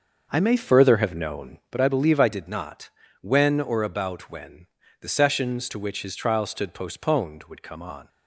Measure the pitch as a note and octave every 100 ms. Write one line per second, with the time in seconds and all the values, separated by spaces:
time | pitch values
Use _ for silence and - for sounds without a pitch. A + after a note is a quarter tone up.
0 | _ _ _ D3 G#3 A#3+ - C3 C3+ G#2+
1 | G2+ E2+ D#2 D2 C2+ - _ A#2+ C3+ C3+
2 | D#3 D3 A#2+ G2+ E2+ G2+ D2+ - - _
3 | _ _ F#2+ C#3 C#3+ D3 C#3 A2+ G#2+ F2+
4 | F#2+ F2+ - D#2+ D2 C#2+ F2 _ _ _
5 | - - C#3+ - B2 B2 - G#2+ G2+ -
6 | G2 - A#2 A2 G#2 - F#2+ - F#2 -
7 | - D3+ E2+ D#2 - D#2 - E2 E2+ C#2+
8 | C2+ _